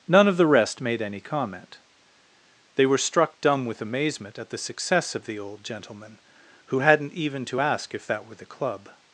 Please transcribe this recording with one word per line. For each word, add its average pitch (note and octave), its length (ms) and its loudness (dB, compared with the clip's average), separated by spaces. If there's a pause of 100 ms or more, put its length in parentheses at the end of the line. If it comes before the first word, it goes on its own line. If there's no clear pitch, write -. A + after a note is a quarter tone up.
None G3 200 8
of F#3 100 2
the F3 100 6
rest B2+ 340 4
made A#2 200 -4
any G2+ 180 -6
comment; G#2+ 600 -8 (960)
they C3+ 100 6
were C3+ 120 2
struck - 440 0
dumb C#3 240 2
with A2+ 160 -8
amazement A#2+ 580 -6
at A2+ 100 -12
the A#2 80 -10
success - 580 -2
of A#2+ 100 -6
the G#2+ 140 -8
old G2+ 240 -12
gentleman, G#2+ 560 -14 (480)
who C3 120 -2
hadn't D3 340 4
even C#3 320 -6
to B2 160 -4
ask C#3 340 -4
if G#2+ 120 -12
that G#2+ 200 -6
were A2 100 -20
the F#2+ 100 -20
club. G2+ 440 -10 (240)